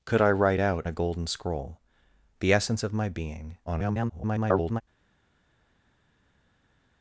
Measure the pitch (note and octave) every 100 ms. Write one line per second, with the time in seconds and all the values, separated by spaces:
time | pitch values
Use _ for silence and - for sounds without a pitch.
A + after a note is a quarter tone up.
0 | - A2+ G#2 G2 G2 F#2+ G2+ F2 F2 E2+
1 | F2 E2+ E2 - - D#2 C#2 E2 _ _
2 | _ _ _ _ F#2+ G#2 - A2 G#2 G#2+
3 | G#2+ E2+ D#2+ D#2 D#2 E2+ - E2 G#2 G#2
4 | A#2 - G#2+ G#2+ A2 F#2+ E2 A2+ _ _
5 | _ _ _ _ _ _ _ _ _ _
6 | _ _ _ _ _ _ _ _ _ _